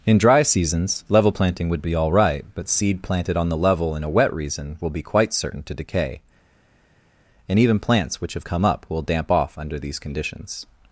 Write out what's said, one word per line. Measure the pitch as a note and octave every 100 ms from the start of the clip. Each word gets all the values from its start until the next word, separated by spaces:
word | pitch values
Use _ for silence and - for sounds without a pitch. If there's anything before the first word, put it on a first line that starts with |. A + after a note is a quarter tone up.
In | - G#2+
dry | A2 C#3
seasons | C#3+ G2 E2 E2 F#2+ - -
level | G#2 G#2
planting | - F#2 F2+ E2+
would | E2
be | E2
all | E2 D#2+
right, | F#2 G2 D2 -
but | - E2
seed | - G2+ F#2
planted | - F#2 F2 E2+
on | E2+
the | D#2+
level | F#2 F2+ E2
in | D#2
a | D2+
wet | F2 C3+
reason | E2 D2 D2 D2 D#2+
will | E2+
be | D#2
quite | - G#2+ A2
certain | - - -
to | -
decay, | - D#2+ F#2 C#2 - _ _ _ _ _ _ _ _ _ _ _ _ -
and | G2
even | A#2+ G#2+
plants | - A#2+ D#2 -
which | -
have | -
come | - F2
up | G2 - -
will | D#2+
damp | D2+ E2 D#2
off | F2 C#2+ -
under | D2+ D2+
these | C#2+ -
conditions. | D2+ C#2+ - - - - - _ _